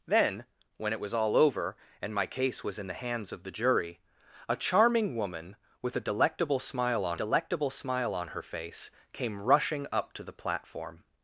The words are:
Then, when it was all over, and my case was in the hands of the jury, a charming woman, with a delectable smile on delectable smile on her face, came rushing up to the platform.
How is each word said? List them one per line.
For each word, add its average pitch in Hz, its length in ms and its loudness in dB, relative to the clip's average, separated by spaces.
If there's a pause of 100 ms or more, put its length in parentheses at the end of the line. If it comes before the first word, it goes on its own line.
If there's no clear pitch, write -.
Then, 127 400 2 (320)
when 107 160 0
it 104 60 -2
was 101 140 -2
all 110 220 4
over, 110 420 4 (240)
and 104 120 -4
my 101 120 2
case 131 380 -2
was 101 160 -2
in 98 80 -6
the 92 80 -6
hands 120 360 -6
of 92 120 -10
the 95 80 -6
jury, 104 480 0 (500)
a 123 60 2
charming 220 600 4
woman, 90 420 -4 (260)
with 123 120 -2
a 117 120 -2
delectable 131 520 2
smile 123 460 0
on 85 160 -2
delectable 139 500 0
smile 127 440 -2
on 87 160 -4
her 85 140 -6
face, - 480 -8 (200)
came 107 300 -4
rushing 143 500 2
up 110 220 -2
to - 100 -10
the 87 100 -12
platform. 85 680 -8 (200)